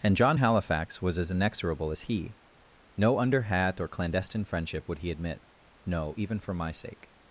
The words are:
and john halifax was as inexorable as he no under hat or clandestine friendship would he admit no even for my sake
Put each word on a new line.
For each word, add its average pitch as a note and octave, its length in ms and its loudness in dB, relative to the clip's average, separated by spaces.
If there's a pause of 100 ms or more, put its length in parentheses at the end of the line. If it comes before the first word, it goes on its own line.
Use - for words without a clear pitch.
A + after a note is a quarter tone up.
and G2 140 4
john C#3 220 4
halifax G#2 640 2
was F2+ 160 0
as F2 120 -2
inexorable F2+ 640 0
as D#2 120 -4
he F#2+ 340 -4 (600)
no A2 220 4
under C3 240 2
hat F#2 380 0
or E2+ 80 -2
clandestine F#2 560 -2
friendship E2 440 -4
would D#2+ 120 -4
he F2 100 -4
admit E2 320 -4 (440)
no D#2+ 320 -2
even G#2 200 -4
for G2+ 140 -6
my E2+ 180 -2
sake - 440 -10 (180)